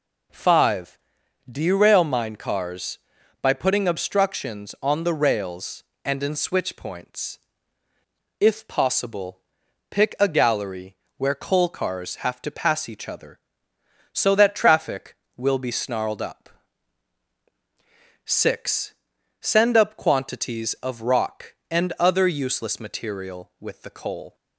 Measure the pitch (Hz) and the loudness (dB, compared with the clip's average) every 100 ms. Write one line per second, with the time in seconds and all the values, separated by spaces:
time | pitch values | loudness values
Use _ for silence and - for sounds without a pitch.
0 | _ _ _ - 180 165 127 101 90 _ | _ _ _ -2 4 4 4 0 -6 _
1 | _ _ _ _ - 120 170 196 208 202 | _ _ _ _ -12 -2 0 4 6 6
2 | 160 127 110 110 127 101 90 92 - - | 4 0 -2 -6 -4 -2 -2 -6 -10 -14
3 | _ _ _ _ 135 131 185 208 190 170 | _ _ _ _ 0 2 2 2 0 -2
4 | - 202 196 - 131 104 104 - 135 151 | -2 0 0 -2 -8 -8 -12 -6 -2 0
5 | 170 156 143 117 92 87 - - _ _ | 0 2 2 2 -2 -6 -10 -14 _ _
6 | 135 139 143 151 - 185 180 - 113 87 | -4 -2 -4 -4 -2 -2 -2 -10 -10 -10
7 | - - - - _ _ _ _ _ _ | -12 -12 -12 -14 _ _ _ _ _ _
8 | _ _ _ _ 214 208 - - 131 - | _ _ _ _ 2 2 -6 0 0 0
9 | 120 104 92 - _ _ _ _ _ - | -4 -8 -8 -10 _ _ _ _ _ 2
10 | 214 - 196 147 123 107 101 95 92 _ | 2 4 2 4 4 2 -4 -8 -12 _
11 | _ _ 135 139 - 185 175 - 104 92 | _ _ -2 -2 0 2 2 0 -4 -4
12 | 92 - 127 - - - 165 156 - 107 | -8 -4 -6 -4 -10 -2 0 0 -6 -10
13 | - 90 73 71 _ _ _ _ _ _ | -10 -10 -12 -20 _ _ _ _ _ _
14 | _ - 196 196 202 - 185 156 - 98 | _ 0 2 6 6 6 6 6 2 -8
15 | - _ _ - 131 135 123 113 - 113 | -10 _ _ -4 0 0 -2 -6 -4 -4
16 | 110 104 98 - - _ _ _ _ _ | -2 -4 -6 -8 -20 _ _ _ _ _
17 | _ _ _ _ _ _ _ _ _ _ | _ _ _ _ _ _ _ _ _ _
18 | _ _ - - 160 113 - - - _ | _ _ -6 0 0 0 -4 -6 -8 _
19 | _ _ _ _ - 214 233 226 214 - | _ _ _ _ 0 2 4 4 2 0
20 | 180 135 131 127 - 113 113 - 131 117 | 0 0 -2 -8 -6 -6 -6 -6 -8 -6
21 | 113 127 98 _ - _ _ 170 180 - | 0 2 0 _ -20 _ _ -2 -2 2
22 | 180 180 185 147 131 - 113 - 110 - | 2 2 0 0 -4 -4 -6 -8 -10 -8
23 | 113 98 95 92 90 _ 104 - 104 - | -6 -6 -8 -10 -14 _ -12 -12 -18 -8
24 | 110 90 80 _ _ | -6 -6 -10 _ _